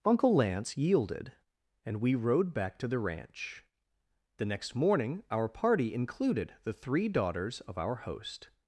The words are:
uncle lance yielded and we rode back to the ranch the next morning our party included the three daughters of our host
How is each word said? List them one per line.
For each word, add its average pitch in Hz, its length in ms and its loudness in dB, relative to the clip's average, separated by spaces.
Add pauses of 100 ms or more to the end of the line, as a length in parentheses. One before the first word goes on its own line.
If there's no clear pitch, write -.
uncle 233 300 6
lance 107 460 2
yielded 143 560 0 (500)
and 107 160 -4
we 123 140 4
rode 135 400 2
back 95 240 -4
to 127 100 -4
the 127 100 -2
ranch - 640 -6 (720)
the 110 80 -2
next 101 280 -6
morning 156 540 0
our 110 200 0
party 160 440 0
included 123 600 -2 (100)
the 113 100 -4
three 165 360 -2
daughters 98 520 -2
of 95 160 -10
our 98 200 -2
host - 520 -10 (180)